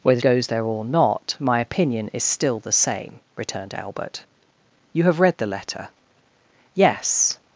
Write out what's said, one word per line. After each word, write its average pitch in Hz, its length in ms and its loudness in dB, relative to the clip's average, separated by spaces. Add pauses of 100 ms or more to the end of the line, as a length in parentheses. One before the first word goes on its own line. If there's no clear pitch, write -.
"Whether 127 180 4
goes 123 300 2
there 113 160 -2
or 110 200 -4
not, 127 560 0
my 123 200 2
opinion 120 540 -2
is 117 100 -4
still 123 360 -2
the 101 120 -8
same," - 480 -4 (160)
returned 98 380 -8
Albert. - 480 -10 (720)
"You 165 120 0
have 170 160 4
read 180 180 4
the 110 80 -2
letter?" - 420 -8 (840)
"Yes." - 640 2 (180)